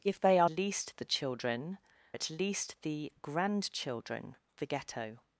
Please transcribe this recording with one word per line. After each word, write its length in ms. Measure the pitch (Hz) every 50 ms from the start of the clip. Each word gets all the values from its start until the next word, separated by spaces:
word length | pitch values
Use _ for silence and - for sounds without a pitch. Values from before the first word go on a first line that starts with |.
| _
If 160 | 196 190 -
they 200 | - 190 190 180
are 100 | 170
least 520 | 170 160 170 190 202 190 - - - -
the 80 | - -
Children, 720 | - - - 147 135 123 113 - 123 117 117 143 170 190 - _ _ _ _ _ _
at 180 | - - - -
least 520 | 160 160 185 202 196 - - - - _ -
the 280 | 156 151 151 151 - _ _
Grandchildren 1120 | - 147 143 165 185 202 208 202 190 - - - - 147 120 117 - - 120 113 - - 135 _ _ _ _
the 100 | - 147
Ghetto. 540 | - 143 135 - - - 123 113 110 113 120 _ _ _